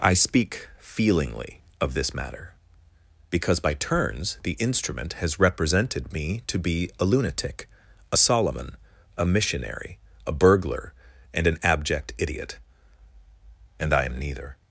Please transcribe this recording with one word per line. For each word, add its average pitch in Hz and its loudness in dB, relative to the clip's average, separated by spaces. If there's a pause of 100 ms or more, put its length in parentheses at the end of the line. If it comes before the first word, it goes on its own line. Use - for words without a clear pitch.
I 95 4
speak - 0 (120)
feelingly 76 0 (180)
of - -2
this 65 -2
matter, - -10 (760)
because 87 2
by 76 0
turns - -4
the 90 -4
instrument - -4
has - -4
represented 90 2
me 85 -4
to - -4
be 85 -2
a 90 0
lunatic, 101 0 (420)
a - 2
Solomon, 73 0 (400)
a 87 2
missionary, 73 -2 (300)
a - -2
burglar 87 4 (400)
and 82 2
an 80 4
abject 76 0
idiot, - -6 (1200)
and 78 0
I 67 2
am 64 -6
neither. 69 -8 (140)